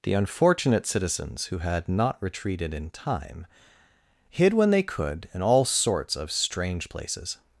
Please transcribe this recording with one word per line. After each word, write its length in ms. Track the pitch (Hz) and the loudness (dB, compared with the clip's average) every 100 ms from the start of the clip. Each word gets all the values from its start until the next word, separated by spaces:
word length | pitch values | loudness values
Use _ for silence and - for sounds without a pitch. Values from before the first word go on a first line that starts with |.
The 100 | - | 0
unfortunate 720 | 98 101 - 170 175 139 110 | 0 0 4 4 4 4 2
citizens 600 | - 104 90 - 73 - | 2 -2 -2 -4 -6 -8
who 140 | - 90 | -6 -4
had 280 | 85 85 82 | -2 -2 -2
not 300 | 95 120 - | 0 0 -2
retreated 520 | 95 - 101 90 82 | -8 -6 -6 -4 -4
in 160 | 78 78 | -6 -8
time 560 | - - 95 - - - _ _ _ _ _ _ _ _ | -8 -6 -6 -6 -14 -16 _ _ _ _ _ _ _ _
hid, 240 | - 185 | 2 4
when 180 | 220 208 | 6 4
they 100 | 196 | 4
could, 460 | 190 - 73 80 - | 2 -2 -4 -4 -8
in 80 | 92 | -2
all 240 | 98 127 | 4 6
sorts 500 | 131 - - 90 67 | 6 2 2 0 -2
of 160 | - 78 | -6 -4
strange 580 | - - 92 90 87 - | -2 -2 -2 -2 -4 -6
places. 480 | - - - - - _ _ | -10 -8 -8 -8 -12 _ _